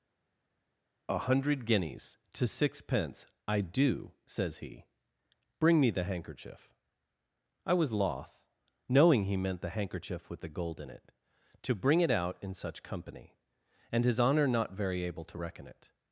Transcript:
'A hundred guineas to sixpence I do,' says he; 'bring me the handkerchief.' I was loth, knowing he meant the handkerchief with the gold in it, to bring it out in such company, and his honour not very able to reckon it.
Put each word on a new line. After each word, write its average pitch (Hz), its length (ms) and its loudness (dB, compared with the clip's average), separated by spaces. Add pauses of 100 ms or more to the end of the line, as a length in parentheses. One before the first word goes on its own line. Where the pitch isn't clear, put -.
(1080)
'A 95 160 -2
hundred 135 400 0
guineas 90 520 -2 (140)
to - 140 -2
sixpence - 800 -2 (220)
I 104 140 2
do,' 95 500 0 (140)
says 87 320 -4
he; 62 280 -14 (720)
'bring 165 220 4
me 131 100 6
the 92 140 -2
handkerchief.' - 680 -8 (920)
I 175 80 2
was 165 160 2
loth, 95 560 -2 (420)
knowing 135 360 6
he 98 120 0
meant 95 240 -2
the 85 140 -6
handkerchief 95 560 -6
with 85 80 -8
the 87 100 -10
gold 82 320 -6
in 71 80 -10
it, 60 220 -18 (520)
to 127 120 -2
bring 135 260 2
it 156 120 4
out 90 280 0
in 95 140 -6
such - 300 -8
company, 76 520 -10 (540)
and 120 140 2
his 120 160 2
honour 143 260 4
not 117 280 0
very 92 280 0
able 85 220 -4
to - 140 -12
reckon 85 300 -8
it. - 260 -20 (200)